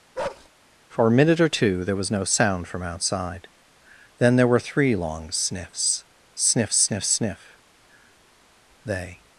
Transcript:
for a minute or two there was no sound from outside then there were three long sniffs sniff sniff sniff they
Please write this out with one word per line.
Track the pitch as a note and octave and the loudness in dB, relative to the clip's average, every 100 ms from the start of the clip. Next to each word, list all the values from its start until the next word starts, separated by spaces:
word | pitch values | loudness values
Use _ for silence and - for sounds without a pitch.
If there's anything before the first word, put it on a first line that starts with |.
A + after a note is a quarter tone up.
| _ B4 C5+ - - _ _ _ _ | _ -8 -8 -8 -20 _ _ _ _
for | - A2+ | 2 4
a | |
minute | A#2+ D3+ E3 | 6 4 4
or | D#3+ | 2
two | - A2+ F2+ | 2 0 0
there | F2+ | -2
was | G2 F#2+ | -4 -2
no | G#2 | -4
sound | F#2+ - A2 F#2 E2+ | -2 0 0 0 -6
from | F2+ | -8
outside | F2+ E2+ - G2 F2+ E2+ - _ _ _ _ - - _ | -8 -6 -6 -4 -6 -10 -16 _ _ _ _ -20 -20 _
then | A#2+ | 4
there | B2 B2 | 6 4
were | A#2+ | 4
three | - - C#3 G2+ | 2 0 2 0
long | E2 D#2+ D#2+ | -2 -6 -8
sniffs | - - F#2+ F2 - - - - _ _ | -6 -6 -6 -10 -6 -4 -4 -8 _ _
sniff | - - C3 G#2 | -4 0 2 0
sniff | - - G2+ | 0 0 -2
sniff | - - A2+ - - - _ _ _ _ _ _ _ _ _ _ _ _ | -2 -2 -2 -6 -18 -20 _ _ _ _ _ _ _ _ _ _ _ _
they | A2 F#2 F2 F#2 _ | -8 -8 -8 -16 _